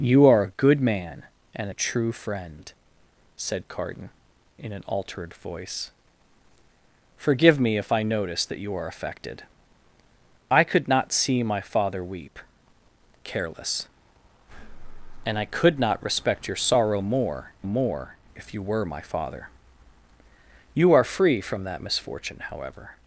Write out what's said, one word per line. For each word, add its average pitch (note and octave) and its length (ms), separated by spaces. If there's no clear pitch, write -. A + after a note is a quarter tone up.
"You C3 220
are A#2+ 160
a F#2+ 200
good C#3+ 200
man F#2 440
and G#2 140
a - 180
true A#2 280
friend," E2+ 580
said - 300
Carton, - 440
in A2+ 140
an G2+ 160
altered F#2 560
voice. F2+ 480
"Forgive D3 420
me A2+ 180
if G2+ 140
I A2 140
notice G2+ 420
that - 140
you G2+ 160
are E2 100
affected. - 560
I D3+ 100
could - 240
not C3+ 260
see B2+ 300
my G#2+ 180
father G2 440
weep, F2 340
careless. - 640
And G#2+ 120
I G#2+ 60
could D#3+ 340
not A2+ 240
respect - 460
your G2 140
sorrow G#2+ 400
more G2+ 500
more, G2 500
if - 180
you G#2 80
were G#2+ 220
my D2+ 160
father. D2 500
You E3+ 200
are C3 120
free D#3 360
from G2 240
that F2+ 180
misfortune, - 680
however." C#2 420